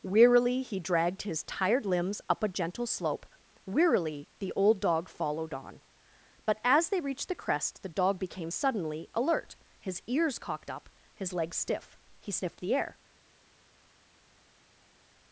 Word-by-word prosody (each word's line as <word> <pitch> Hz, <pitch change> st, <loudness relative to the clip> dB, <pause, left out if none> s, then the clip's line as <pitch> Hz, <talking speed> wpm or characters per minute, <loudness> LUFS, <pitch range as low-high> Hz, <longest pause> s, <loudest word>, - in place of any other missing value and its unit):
Wearily 245 Hz, +5 st, +7 dB
he 205 Hz, -6 st, -5 dB
dragged 175 Hz, +1 st, +1 dB
his 165 Hz, -7 st, -3 dB
tired 215 Hz, +6 st, +1 dB
limbs 185 Hz, +1 st, 0 dB
up 175 Hz, +4 st, +1 dB
a -, -, +4 dB
gentle 185 Hz, +5 st, -3 dB
slope. -, -, -1 dB, 0.4 s
Wearily 180 Hz, -, +2 dB
the 195 Hz, -, -4 dB
old 205 Hz, +1 st, +5 dB
dog 165 Hz, 0 st, +1 dB
followed 155 Hz, +1 st, -4 dB
on. 135 Hz, 0 st, -10 dB, 0.6 s
But 215 Hz, 0 st, +1 dB
as 290 Hz, +7 st, +6 dB
they 390 Hz, -3 st, +1 dB
reached 275 Hz, -2 st, -4 dB
the 365 Hz, -, -2 dB
crest 150 Hz, -, -2 dB
the 190 Hz, -, -6 dB
dog 190 Hz, +3 st, +2 dB
became 180 Hz, -3 st, -6 dB
suddenly 170 Hz, -, -1 dB
alert. 265 Hz, +9 st, 0 dB, 0.2 s
His 185 Hz, -3 st, -5 dB
ears 280 Hz, +3 st, +1 dB
cocked -, -, -7 dB
up, -, -, -9 dB, 0.2 s
his 190 Hz, -3 st, -4 dB
legs 165 Hz, -2 st, -2 dB
stiff, -, -, -3 dB, 0.2 s
he -, -, -8 dB
sniffed -, -, -2 dB
the -, -, -1 dB
air. -, -, -1 dB
190 Hz, 150 wpm, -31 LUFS, 170-245 Hz, 0.6 s, Wearily